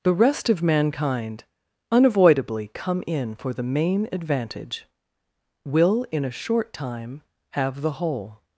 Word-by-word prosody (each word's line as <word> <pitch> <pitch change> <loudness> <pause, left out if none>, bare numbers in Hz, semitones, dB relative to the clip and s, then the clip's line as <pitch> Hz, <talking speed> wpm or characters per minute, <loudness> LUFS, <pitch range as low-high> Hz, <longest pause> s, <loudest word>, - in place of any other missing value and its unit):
The 180 -1 +4
rest 240 +7 +3
of 190 -7 +2
mankind 145 -8 0 0.5
unavoidably 165 - +5
come 180 0 -3
in 135 -9 -4
for 130 +3 -6
the 125 0 -5
main 180 +10 0
advantage, 145 - -5 0.8
will 175 - +2
in 150 -3 -1
a 130 - -4
short 225 - -2
time 125 0 -8 0.3
have 135 0 -3
the 155 -1 -3
whole. 120 - -5
150 Hz, 135 wpm, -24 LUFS, 125-180 Hz, 0.8 s, unavoidably